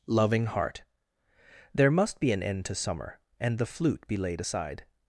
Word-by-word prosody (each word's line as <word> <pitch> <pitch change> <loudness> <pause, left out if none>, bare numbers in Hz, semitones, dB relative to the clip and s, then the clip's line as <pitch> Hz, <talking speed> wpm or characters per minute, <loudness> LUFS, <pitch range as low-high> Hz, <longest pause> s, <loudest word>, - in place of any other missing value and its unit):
Loving 115 +1 +4
Heart, 110 - -3 0.9
There 140 0 +8
must 195 +6 +3
be 140 -5 +3
an 100 -4 0
end 95 0 -3
to - - -4
summer, - - -4 0.2
And 120 -1 -1
the 120 - +1
flute 155 +2 -1
be 105 - -2
laid 90 -3 -3
aside. - - -4
115 Hz, 175 wpm, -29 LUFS, 100-140 Hz, 0.9 s, There